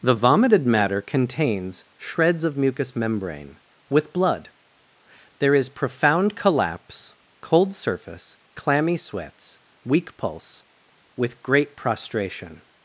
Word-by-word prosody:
The 125 +1 +5
vomited 185 - +5
matter 100 -4 +2
contains 110 -6 -2
shreds 165 0 0
of 160 -4 -1
mucous 135 -1 -1
membrane 95 -11 -5 0.3
with 150 +2 +1
blood. 180 0 0 0.9
There 140 0 +4
is 135 -2 +2
profound 145 - +1
collapse, 140 - -1 0.3
cold 190 +4 +3
surface, 195 - -6 0.2
clammy 155 +4 +1
sweats, - - -9 0.3
weak - - 0
pulse, - - -8 0.5
with 120 -1 -4
great 145 +1 +2
prostration. 110 -4 -5
135 Hz, 105 wpm, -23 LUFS, 115-160 Hz, 0.9 s, The